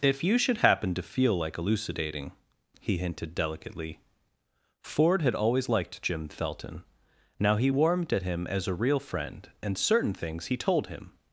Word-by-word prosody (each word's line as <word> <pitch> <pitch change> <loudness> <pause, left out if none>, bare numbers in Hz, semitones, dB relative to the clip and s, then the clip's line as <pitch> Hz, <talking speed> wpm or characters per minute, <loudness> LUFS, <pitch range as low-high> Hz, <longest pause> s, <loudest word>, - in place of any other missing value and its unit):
If 135 0 +3
you 215 +8 +4
should 245 -1 +3
happen 95 - +4
to 90 - -3
feel 125 -3 +2
like 80 0 -4
elucidating" 85 -7 -2 0.5
he - - -1
hinted 85 -2 -5
delicately. 80 0 -5 0.8
Ford 170 +4 +3
had 130 -6 +2
always 125 +4 +1
liked 110 -7 -1
Jim 80 -3 -2
Felton; - - -7 0.5
now 105 +1 +3
he 130 +5 +3
warmed 160 +5 +2
at 95 - +1
him 90 -1 -3
as 95 -1 -2
a - - +1
real 130 +9 +1
friend, 90 - -7
and 100 -3 -3
certain 220 - +3
things 85 -1 -6
he 125 - -1
told - - +1
him. - - -13
105 Hz, 170 wpm, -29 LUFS, 85-135 Hz, 0.8 s, you